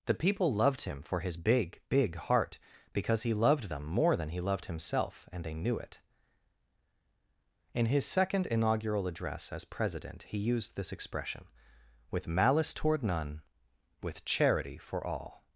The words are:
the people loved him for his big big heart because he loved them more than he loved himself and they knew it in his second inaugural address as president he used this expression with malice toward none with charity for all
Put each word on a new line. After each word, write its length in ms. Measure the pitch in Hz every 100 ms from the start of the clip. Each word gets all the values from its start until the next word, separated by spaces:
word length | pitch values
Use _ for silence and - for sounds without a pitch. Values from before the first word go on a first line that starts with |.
the 80 | -
people 400 | 104 180 202 175
loved 280 | 104 123 135
him 200 | - 69
for 180 | - 90
his 180 | 90
big 460 | 82 92 127 87 - _
big 260 | 135 107
heart 440 | 82 - 123 - - - - _
because 300 | - - 113
he 100 | 120
loved 320 | 107 117 147
them 200 | 101 73
more 300 | 76 92 165
than 140 | 113 78
he 120 | 87
loved 240 | 90 98
himself 640 | - 82 - 135 - - -
and 120 | 90
they 100 | 82
knew 240 | 78 104 110
it 240 | - - _ _ _ _ _ _ _ _ _ _ _ _ _ _ _ _ _
in 140 | 120 113
his 180 | 143
second 420 | - - 196 196 185
inaugural 600 | 113 113 110 107 104 92
address 440 | 85 85 80 -
as 140 | 85
president 580 | - - 107 82 - 80 -
he 80 | 104
used 380 | 107 120 -
this 160 | - 92
expression 540 | - - 73 - - 85 - - - - _ _
with 160 | 90 -
malice 480 | 85 110 147 156
toward 260 | - 156 156
none 400 | 113 85 73 76 _ _ _ _ _ _
with 200 | 85 -
charity 540 | - - 143 85 71 73
for 260 | - 90
all 400 | 82 76 - - _